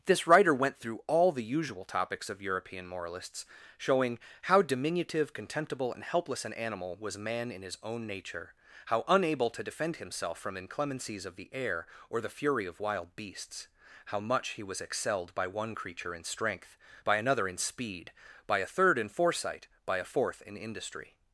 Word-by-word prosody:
This 185 Hz, -, +5 dB
writer 170 Hz, 0 st, +11 dB
went 135 Hz, 0 st, +2 dB
through 115 Hz, -1 st, -8 dB
all 170 Hz, +4 st, +7 dB
the 125 Hz, -8 st, -4 dB
usual 110 Hz, -, -3 dB
topics -, -, -2 dB
of 100 Hz, -, -8 dB
European 95 Hz, -1 st, -4 dB
moralists, 90 Hz, 0 st, -8 dB, 0.3 s
showing 130 Hz, -3 st, +3 dB, 0.3 s
"how 190 Hz, +2 st, +8 dB
diminutive, 155 Hz, +1 st, 0 dB
contemptible, 130 Hz, +2 st, -4 dB
and -, -, -14 dB
helpless 170 Hz, -8 st, -1 dB
an 110 Hz, -2 st, -6 dB
animal 100 Hz, -6 st, -5 dB
was 105 Hz, 0 st, -7 dB
man 115 Hz, +3 st, -3 dB
in 95 Hz, -, -11 dB
his 90 Hz, -2 st, -8 dB
own 115 Hz, +1 st, -6 dB
nature; 95 Hz, -3 st, -8 dB, 0.3 s
how 115 Hz, 0 st, +2 dB
unable 155 Hz, -10 st, +5 dB
to -, -, -7 dB
defend 155 Hz, +1 st, -3 dB
himself 85 Hz, -2 st, -5 dB
from 100 Hz, -2 st, -6 dB
inclemencies 115 Hz, 0 st, -4 dB
of -, -, -10 dB
the -, -, -14 dB
air, -, -, -2 dB, 0.2 s
or -, -, -1 dB
the -, -, -6 dB
fury 145 Hz, -7 st, +1 dB
of 85 Hz, -1 st, -10 dB
wild 90 Hz, -5 st, -3 dB
beasts: 105 Hz, -4 st, -9 dB, 0.4 s
how 105 Hz, -, -3 dB
much 125 Hz, +6 st, 0 dB
he 110 Hz, -, -9 dB
was 95 Hz, -2 st, -5 dB
excelled 85 Hz, -1 st, -2 dB
by -, -, +1 dB
one 105 Hz, +4 st, -4 dB
creature 85 Hz, -2 st, -7 dB
in 85 Hz, -, -13 dB
strength, -, -, -3 dB, 0.3 s
by 105 Hz, -, +5 dB
another 130 Hz, -1 st, +3 dB
in 90 Hz, -1 st, -5 dB
speed, 100 Hz, -8 st, -3 dB, 0.3 s
by -, -, +4 dB
a -, -, -1 dB
third 185 Hz, -1 st, +6 dB
in 105 Hz, -, -1 dB
foresight, 170 Hz, +7 st, +1 dB, 0.2 s
by -, -, +1 dB
a -, -, -3 dB
fourth -, -, 0 dB
in 105 Hz, -, -13 dB
industry." 110 Hz, 0 st, -9 dB
110 Hz, 185 wpm, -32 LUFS, 95-145 Hz, 0.4 s, writer